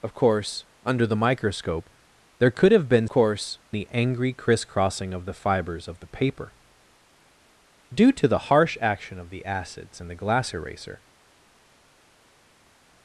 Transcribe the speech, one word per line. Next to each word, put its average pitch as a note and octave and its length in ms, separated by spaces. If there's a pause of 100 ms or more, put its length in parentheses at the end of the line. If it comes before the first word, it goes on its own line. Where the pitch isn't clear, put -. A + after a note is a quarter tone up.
Of A2 100
course, G#2+ 520 (180)
under A#2+ 220
the G#2+ 100
microscope G#2+ 720 (500)
there B2 120
could F#3+ 200
have F3 180
been A2+ 180
course G#2+ 520 (100)
the G#2 200
angry B2 440
crisscrossing F#2+ 800
of F2+ 100
the F2+ 100
fibers F2 540
of E2 120
the F2+ 80
paper - 480 (1400)
due A3+ 180
to - 140
the - 240
harsh D#3 320
action G2+ 380
of F2 100
the F#2 160
acids F#2 560
and F2 100
the E2+ 60
glass A2+ 380
eraser. - 500 (2000)